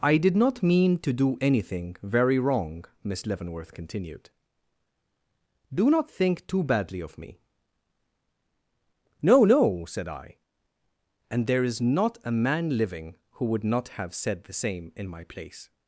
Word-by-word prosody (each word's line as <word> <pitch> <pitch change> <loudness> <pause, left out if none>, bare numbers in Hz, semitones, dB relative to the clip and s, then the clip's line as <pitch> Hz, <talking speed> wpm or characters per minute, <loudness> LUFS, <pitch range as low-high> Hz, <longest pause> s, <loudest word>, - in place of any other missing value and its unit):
"I 150 +1 +6
did 185 +3 +3
not 245 +1 +2
mean 180 +1 +4
to 140 -5 -2
do 135 +1 0
anything 95 -10 -1
very 125 +6 +2
wrong," 95 - -2 0.2
Miss 95 0 -6
Leavenworth 85 -5 -7
continued. 85 0 -11 1.4
"Do 215 - +3
not 315 -1 +2
think 185 - -1
too 190 0 -1
badly 100 - -2
of 80 - -13
me." - - -16 1.8
"No, 235 - +8
no," 195 - +5
said 85 - -8
I; - - -12 0.9
and 120 0 -2
there 125 0 +2
is 120 -1 -3
not 195 - +1
a - - -6
man 135 +5 0
living 90 -6 -4 0.2
who 125 - -5
would 110 -1 -2
not 120 +3 -1
have 90 -4 -9
said - - -4
the - - -19
same 85 -3 -5
in 100 -2 -9
my 85 -1 -14
place. - - -15
120 Hz, 150 wpm, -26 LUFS, -, 1.8 s, No